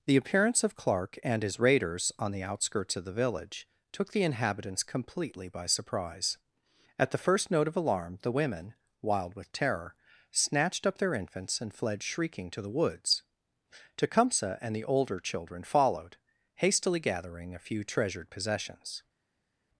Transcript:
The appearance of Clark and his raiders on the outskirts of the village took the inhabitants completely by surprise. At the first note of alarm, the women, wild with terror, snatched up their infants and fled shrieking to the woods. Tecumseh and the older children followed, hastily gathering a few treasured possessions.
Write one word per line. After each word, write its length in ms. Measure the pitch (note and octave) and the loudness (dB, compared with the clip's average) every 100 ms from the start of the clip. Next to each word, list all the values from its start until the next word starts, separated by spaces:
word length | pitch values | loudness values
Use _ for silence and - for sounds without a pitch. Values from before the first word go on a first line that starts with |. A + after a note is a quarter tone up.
| - | 6
The 100 | C3+ | 4
appearance 460 | - F#3+ G#3+ - | 6 4 4 4
of 120 | A3 | 0
Clark 440 | - - F#2+ F#2+ - | 0 0 2 0 -4
and 200 | C3 A2+ | 0 0
his 160 | G#2+ - | 0 4
raiders 520 | B2 C3+ F2+ F2 - - | 6 6 4 -2 -4 -2
on 140 | G#2+ | -4
the 100 | G2 | -2
outskirts 540 | F#2+ G2+ - G#2+ F#2+ | -4 -4 -2 -2 -2
of 100 | G2+ | -4
the 80 | F2+ | -4
village 540 | G2 B2+ F2+ D#2+ - - _ _ | -2 0 -2 -8 -14 -16 _ _
took 220 | - G3+ | -6 -2
the 100 | G#3+ | 2
inhabitants 600 | F3 A#2 A2+ G2+ G2+ F#2+ | 2 2 0 0 -4 -4
completely 640 | - C3+ A#2 - D3 F#2 F#2 | -2 -4 -4 -6 -6 -8 -10
by 200 | F2 F2+ | -6 -2
surprise. 720 | - - G#2+ F2 F#2 - - _ _ _ _ _ - | -2 0 -4 -4 -4 -6 -6 _ _ _ _ _ -2
At 140 | C3+ | 0
the 80 | - | 2
first 320 | - F#3+ - | 2 2 2
note 160 | D#3+ D3+ | 2 2
of 100 | F3+ | 0
alarm, 400 | D#3 F#2+ E2+ F#2+ | 0 0 -2 -6
the 80 | B2 | -2
women, 420 | B2+ D3+ E2+ F#2+ - _ _ | 0 0 -2 -10 -16 _ _
wild 320 | G#2+ G2+ F2+ | 0 0 0
with 160 | G#2 E2+ | -10 -12
terror, 440 | - C#3+ F2+ E2+ _ _ - _ | -2 0 0 -6 _ _ -20 _
snatched 560 | - - D3 E3 - G3+ | -2 2 2 2 2 -2
up 100 | - | 0
their 160 | F#3+ | 0
infants 480 | B2+ F2+ F#2+ F#2+ - | 0 -4 -8 -4 -4
and 120 | A2 | -4
fled 280 | - A#2 G2+ | -4 -2 -2
shrieking 480 | - - E3 - F2+ | -4 -4 -4 -4 -8
to 120 | A2+ | -8
the 60 | G2+ | -4
woods. 540 | B2+ C#3 E2 - - _ _ _ _ _ - - | 0 0 0 0 0 _ _ _ _ _ -20 -16
Tecumseh 640 | - D3 - B3 - G2 - | -2 4 4 4 2 -2 -4
and 160 | A#2 | -4
the 100 | A2 | -4
older 340 | - C3+ C3 F#2+ | 2 2 2 -4
children 440 | - F2+ E2+ F2 | -4 -6 -6 -12
followed, 540 | F2+ D3 C3+ E2 E2+ - _ _ _ | 2 4 4 2 -8 -20 _ _ _
hastily 440 | - F3+ - G3 E3+ | 0 2 2 2 0
gathering 540 | D3+ F2+ F2 E2+ F2 | 0 -2 -4 -8 -8
a 60 | F2+ | -10
few 240 | - A2 | -6 -4
treasured 480 | G#2 - G#2 F2 E2 | -2 0 0 -2 -10
possessions. 720 | - G#2 G#2 - - - - _ _ _ _ _ _ _ | -6 -2 -2 -4 -12 -14 -14 _ _ _ _ _ _ _